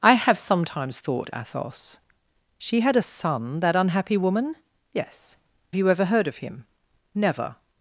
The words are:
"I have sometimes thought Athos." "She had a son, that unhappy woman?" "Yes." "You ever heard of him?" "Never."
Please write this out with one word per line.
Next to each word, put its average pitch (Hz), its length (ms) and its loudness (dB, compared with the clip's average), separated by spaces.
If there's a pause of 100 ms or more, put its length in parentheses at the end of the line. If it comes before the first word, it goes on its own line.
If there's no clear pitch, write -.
"I 226 100 8
have 233 240 4
sometimes 165 600 -2
thought - 340 -4
Athos." - 640 -10 (600)
"She - 240 -2
had 254 140 2
a 247 60 6
son, 135 580 -4
that 170 160 2
unhappy 190 420 2
woman?" 214 380 0 (380)
"Yes." - 440 -10 (380)
"You 190 140 2
ever 185 160 4
heard 202 220 2
of 139 100 -6
him?" 120 280 -14 (500)
"Never." 180 400 -2 (260)